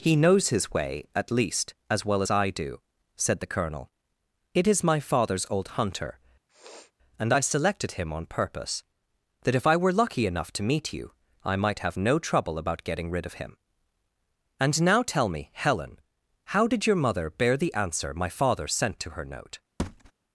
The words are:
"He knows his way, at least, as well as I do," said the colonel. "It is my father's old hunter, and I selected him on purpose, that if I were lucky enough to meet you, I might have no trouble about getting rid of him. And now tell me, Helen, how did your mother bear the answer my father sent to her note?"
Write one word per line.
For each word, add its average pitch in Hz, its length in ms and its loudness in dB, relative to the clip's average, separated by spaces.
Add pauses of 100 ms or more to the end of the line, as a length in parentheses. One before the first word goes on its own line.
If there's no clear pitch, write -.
"He 165 140 6
knows 180 340 6
his - 240 0
way, 71 400 -2
at 101 160 -2
least, - 460 0 (120)
as 101 160 0
well 101 200 2
as 98 100 0
I 101 200 2
do," 71 300 -8 (360)
said - 240 -2
the 92 80 -8
colonel. 76 420 -4 (640)
"It 180 140 4
is 196 220 2
my 156 100 2
father's 113 500 0
old 98 240 -2
hunter, 95 460 -4 (960)
and 113 140 0
I 143 80 4
selected 151 520 0
him 80 200 -6
on 80 240 -8
purpose, - 480 -6 (600)
that 123 120 2
if 123 100 0
I 160 120 6
were 185 240 2
lucky 135 240 0
enough 87 260 -4
to 104 180 -2
meet 151 220 -2
you, 62 220 -10 (320)
I 95 100 0
might 101 240 0
have 90 180 -4
no 110 220 2
trouble 123 400 -2
about 82 280 -4
getting 85 260 -4
rid 85 160 -4
of - 80 -12
him. - 220 -10 (1000)
And 143 220 2
now 196 220 4
tell 127 260 0
me, 76 240 -6
Helen, 98 460 -2 (460)
how 214 220 2
did 226 200 0
your 208 100 4
mother 98 320 0
bear 123 260 2
the 160 200 -2
answer 82 400 -2
my 87 140 -2
father 110 380 0
sent - 340 -4
to - 100 -8
her 76 140 -8
note?" 67 340 -14 (760)